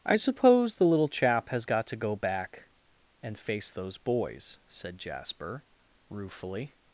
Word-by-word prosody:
"I - - +5
suppose 245 0 +6
the 185 - +5
little 160 -2 +5
chap 125 -5 +2
has 120 -3 -3
got 110 -1 0
to 130 - -6
go 110 -2 -3
back 95 -2 -4 0.6
and 105 -2 -10
face 105 -3 -4
those 95 +1 -9
boys," 120 -1 -3
said 90 +1 -9
Jasper, - - -8 0.5
ruefully. 100 +5 -10
115 Hz, 145 wpm, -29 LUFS, 100-155 Hz, 0.6 s, suppose